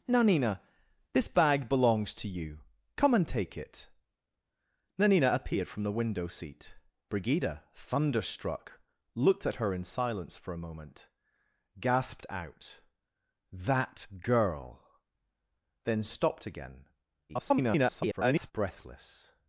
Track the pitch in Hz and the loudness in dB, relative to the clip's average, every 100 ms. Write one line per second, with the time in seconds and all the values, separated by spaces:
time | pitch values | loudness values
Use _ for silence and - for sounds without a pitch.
0 | - 247 220 165 120 98 _ _ _ _ | 2 4 6 6 2 -2 _ _ _ _
1 | _ 131 - - 151 143 117 135 123 110 | _ 0 2 4 4 2 2 4 6 4
2 | 104 - 107 90 78 76 - _ _ - | 0 -4 -6 -6 -6 -10 -20 _ _ 0
3 | 285 233 165 123 92 - - - - _ | 4 4 2 0 -2 -6 -10 -12 -12 _
4 | _ _ _ _ _ _ _ _ _ - | _ _ _ _ _ _ _ _ _ 0
5 | 208 190 131 123 - 107 87 - 104 107 | 4 6 4 2 0 -4 -4 -4 -2 -2
6 | 117 95 87 - 78 69 - - _ _ | -2 -2 -4 -6 -10 -12 -18 -18 _ _
7 | _ 101 95 160 104 76 _ - - 143 | _ -4 0 0 -2 -6 _ -16 -4 0
8 | 151 117 - - 92 73 - - _ _ | 2 0 -2 -4 -6 -6 -12 -20 _ _
9 | _ 110 151 190 143 - 107 92 90 - | _ 2 2 2 -2 -2 -2 -2 -4 -2
10 | 123 104 85 - - 85 82 78 76 - | -2 -4 -8 -10 -8 -8 -8 -12 -14 -18
11 | - _ _ _ _ _ _ 98 123 127 | -20 _ _ _ _ _ _ -6 0 2
12 | - - - 95 82 - - - _ _ | 0 -6 -8 -8 -10 -12 -14 -14 _ _
13 | _ _ _ _ _ 92 92 131 123 - | _ _ _ _ _ -6 0 0 0 -4
14 | - 98 120 123 101 73 65 57 _ _ | -6 -6 2 4 4 0 -10 -18 _ _
15 | _ _ _ _ _ _ _ _ - 110 | _ _ _ _ _ _ _ _ -2 0
16 | 107 - 160 - 110 80 65 65 69 _ | 0 2 0 0 -10 -10 -14 -16 -20 _
17 | _ _ _ 76 - 277 123 165 123 - | _ _ _ -8 0 2 2 2 2 0
18 | 120 - 123 139 - - 95 - - - | -4 0 0 0 -2 -4 -4 -4 -18 -14
19 | - - - _ | -12 -12 -14 _